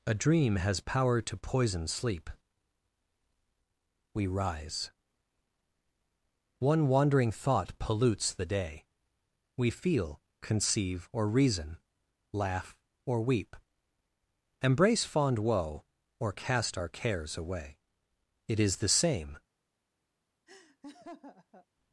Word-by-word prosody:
A 115 Hz, -, +2 dB
dream 145 Hz, -1 st, +4 dB
has 100 Hz, 0 st, 0 dB
power 125 Hz, +3 st, +1 dB
to 110 Hz, 0 st, -7 dB
poison 100 Hz, -7 st, -1 dB
sleep; 100 Hz, -3 st, -3 dB, 1.8 s
We 105 Hz, -2 st, -1 dB
rise. 90 Hz, -5 st, -4 dB, 1.7 s
One 150 Hz, +3 st, +3 dB
wandering 135 Hz, -2 st, +5 dB
thought -, -, -1 dB
pollutes 110 Hz, -1 st, +1 dB
the 90 Hz, -, -6 dB
day; 85 Hz, -5 st, -4 dB, 0.7 s
We 120 Hz, -2 st, +2 dB
feel, 110 Hz, -, -2 dB, 0.2 s
conceive 95 Hz, -4 st, 0 dB
or 110 Hz, -4 st, 0 dB
reason, 105 Hz, -, +2 dB, 0.5 s
laugh 95 Hz, -2 st, -4 dB, 0.3 s
or 120 Hz, -2 st, 0 dB
weep; 115 Hz, -5 st, -1 dB, 1.1 s
Embrace 185 Hz, -, +5 dB
fond 140 Hz, -5 st, +1 dB
woe, 105 Hz, -9 st, -1 dB, 0.4 s
or -, -, -2 dB
cast -, -, -1 dB
our -, -, -5 dB
cares 90 Hz, -10 st, -4 dB
away: 80 Hz, -4 st, -8 dB, 0.7 s
It 115 Hz, -2 st, -2 dB
is 100 Hz, -3 st, +3 dB
the 105 Hz, -, -1 dB
same! 90 Hz, -, +4 dB
105 Hz, 95 wpm, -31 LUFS, 90-125 Hz, 1.8 s, wandering